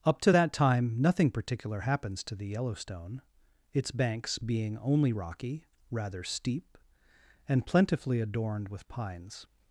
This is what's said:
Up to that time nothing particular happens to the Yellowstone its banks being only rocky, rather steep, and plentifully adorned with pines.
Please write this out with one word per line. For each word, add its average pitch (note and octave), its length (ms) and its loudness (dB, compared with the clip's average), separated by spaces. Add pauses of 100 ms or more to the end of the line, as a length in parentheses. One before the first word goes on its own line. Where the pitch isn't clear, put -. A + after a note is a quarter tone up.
Up D#3 180 2
to F#3+ 120 6
that E3+ 220 6
time B2 440 4
nothing D#3 320 4
particular G#2+ 520 -6
happens A2+ 420 -2
to G#2+ 120 -10
the G2+ 120 -8
Yellowstone G#2+ 720 -8 (520)
its - 180 0
banks A#2 480 -2
being A2+ 400 -2
only C#3 340 4
rocky, G#2+ 540 -6 (260)
rather G2+ 320 -4
steep, - 540 -6 (720)
and C3 180 2
plentifully D3+ 540 2
adorned G#2+ 480 -4
with G2+ 200 -12
pines. F#2+ 580 -10 (240)